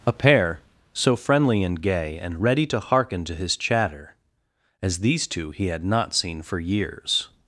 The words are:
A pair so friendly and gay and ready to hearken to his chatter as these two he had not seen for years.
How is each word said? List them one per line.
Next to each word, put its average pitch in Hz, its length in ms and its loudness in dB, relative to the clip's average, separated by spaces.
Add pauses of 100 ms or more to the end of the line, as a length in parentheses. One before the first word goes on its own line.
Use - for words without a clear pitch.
A 117 80 2
pair 104 480 4 (320)
so - 220 2
friendly 131 480 2
and 90 180 -2
gay 82 360 -2
and 85 260 -6
ready 131 260 2
to 123 120 -2
hearken 98 460 0
to 82 100 -6
his 87 220 -2
chatter 87 580 -2 (680)
as 90 180 0
these 127 280 2
two 78 240 -6
he 95 160 -4
had 82 160 -4
not 101 300 0
seen 82 280 -2
for 90 180 -6
years. 85 720 -2 (180)